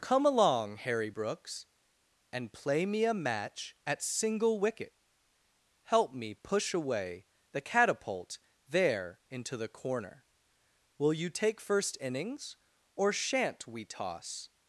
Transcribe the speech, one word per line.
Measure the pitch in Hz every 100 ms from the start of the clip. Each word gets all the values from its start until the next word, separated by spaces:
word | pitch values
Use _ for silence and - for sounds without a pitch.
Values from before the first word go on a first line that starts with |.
Come | - 262
along, | 285 254 190 123 107 104
Harry | 127 117 107
Brooks, | 107 107 156 - - - _ _ _ _ _ _
and | 123 117
play | - 139 147
me | 196 214
a | 226
match | 214 139 110 110 - - _ -
at | 147
single | - - 220 220 226 220
wicket. | 208 - - _ _ _ _ _ _ _ _ _
Help | - 226 165
me | 127 110
push | 104 - 202 -
away | 180 143 113 92 87 _ _ _
the | 143
catapult | - 233 233 139 - 92 87 - _ _ _
there | 170 175 107 90 92 _
into | 127 117
the | 123 92
corner. | - 131 127 95 - _ _ _ _ _ _ _ _
Will | 147
you | 160 170
take | - 214 214
first | - 202 196 -
innings, | 131 131 196 294 - - _ _ _
or | - 202
shan't | 202 - 262 190 - -
we | 117
toss?" | 107 - 95 85 - - - _